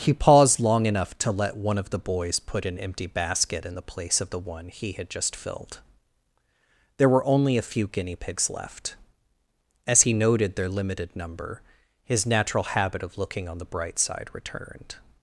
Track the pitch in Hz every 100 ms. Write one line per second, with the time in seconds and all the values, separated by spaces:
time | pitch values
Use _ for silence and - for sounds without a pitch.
0 | - 143 - 143 139 - 117 113 110 101
1 | 87 - 123 98 101 110 104 101 98 101
2 | - 92 87 - - 107 95 85 98 90
3 | 87 87 85 - - 82 87 90 - -
4 | 87 - 95 90 90 82 85 - 107 90
5 | 87 - - - - - - - - _
6 | _ _ _ _ _ _ _ _ _ -
7 | 135 127 139 139 139 123 - - 101 -
8 | 90 87 - 87 - 90 - - - -
9 | - _ _ _ _ _ _ _ - 120
10 | 127 110 110 117 101 98 92 98 98 92
11 | 85 - 82 85 78 - - _ _ _
12 | - 120 117 113 104 110 - 110 98 92
13 | 95 - 95 104 87 85 82 90 85 -
14 | - - - - - - - - - -
15 | - _